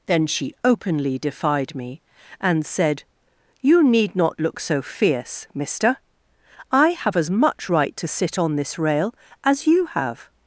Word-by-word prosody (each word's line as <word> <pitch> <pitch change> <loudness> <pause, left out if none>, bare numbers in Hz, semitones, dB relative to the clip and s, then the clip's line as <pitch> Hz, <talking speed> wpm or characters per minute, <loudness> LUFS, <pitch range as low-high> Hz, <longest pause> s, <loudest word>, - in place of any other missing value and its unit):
Then 165 -4 +2
she 150 -3 -3
openly 160 - +1
defied 145 0 -2
me, 130 +3 -10 0.4
and 170 -5 +1
said: 150 -3 0 0.6
"You 320 +5 +6
need 230 -7 +3
not 165 -3 0
look 160 +1 -3
so 150 -4 -1
fierce, 130 0 -1
mister. 220 - 0 0.7
I 285 +5 +6
have 215 - -2
as 165 -1 +1
much 225 +4 +1
right 155 -6 +1
to 165 - -5
sit 175 +3 -1
on 165 -4 0
this 145 +3 -4
rail 160 +7 0 0.3
as 280 +3 +2
you 340 +2 +4
have." - - -5
165 Hz, 155 wpm, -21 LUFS, 150-230 Hz, 0.7 s, You